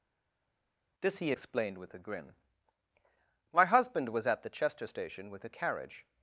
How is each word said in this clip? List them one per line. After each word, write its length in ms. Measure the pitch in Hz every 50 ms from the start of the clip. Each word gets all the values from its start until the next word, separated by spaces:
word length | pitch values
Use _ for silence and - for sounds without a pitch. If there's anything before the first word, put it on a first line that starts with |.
| _ _ _ _ _ _ _ _ _ _ _ _ _ _ _ _ _ _ _ _
This 180 | - 196 196 -
he 120 | 175 151
explained 480 | 131 - - _ - 123 110 101 95
with 160 | 92 92 87
a 60 | - 92
grin. 360 | 87 104 104 87 71 67 - _ _ _ _ _ _ _ _ _ _ _ _ _ _ _ _ _ _ _ _ _ _ _
My 140 | - 170 185
husband 440 | 175 214 254 240 - - 165 135 117
was 160 | 110 117 107
at 160 | 120 110 -
the 60 | - 110
Chester 380 | - - 151 147 - - 117
station 460 | 107 - 104 92 80 - - 95 104
with 120 | 98 95 -
a 60 | 113
carriage. 560 | - - 175 160 120 78 67 67 - - - _ _ _